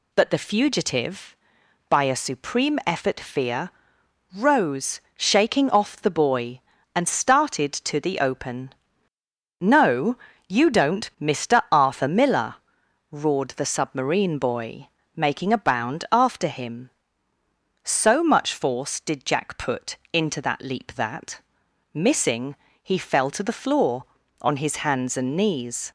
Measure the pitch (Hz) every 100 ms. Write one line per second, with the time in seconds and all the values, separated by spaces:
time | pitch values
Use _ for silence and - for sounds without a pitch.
0 | _ - 180 156 - 208 285 214 - 131
1 | 127 196 - _ _ _ _ _ _ 147
2 | 139 127 - 131 - 240 285 294 - 170
3 | 202 - - - 123 120 180 _ _ _
4 | _ _ _ 190 269 277 165 135 - -
5 | _ _ - 208 220 - 269 208 208 -
6 | 208 165 147 127 120 127 _ _ _ 180
7 | 170 - - 269 302 - 143 - - 151
8 | 175 - 135 131 131 123 131 _ _ _
9 | _ _ _ _ _ _ 180 294 208 123
10 | 180 247 - _ _ 196 330 214 147 196
11 | - _ 147 143 - 233 - 156 135 -
12 | 135 190 277 160 117 - _ _ _ _
13 | _ 147 151 139 135 - 139 - 139 131
14 | 131 185 190 147 127 120 113 - 139 _
15 | _ - 143 143 185 226 - 123 120 151
16 | - 233 254 - 170 127 120 117 127 _
17 | _ _ _ _ _ _ _ _ - -
18 | 214 269 339 220 - - 147 123 143 -
19 | - 143 - 143 - - - 117 - -
20 | _ 170 156 147 135 - 135 131 - -
21 | 110 143 - - _ _ _ _ _ 147
22 | 202 269 - 117 135 143 _ _ - 185
23 | - 147 135 - 208 - 262 294 165 123
24 | - _ _ _ 123 143 147 - 151 135
25 | 127 - 127 156 214 147 120 - -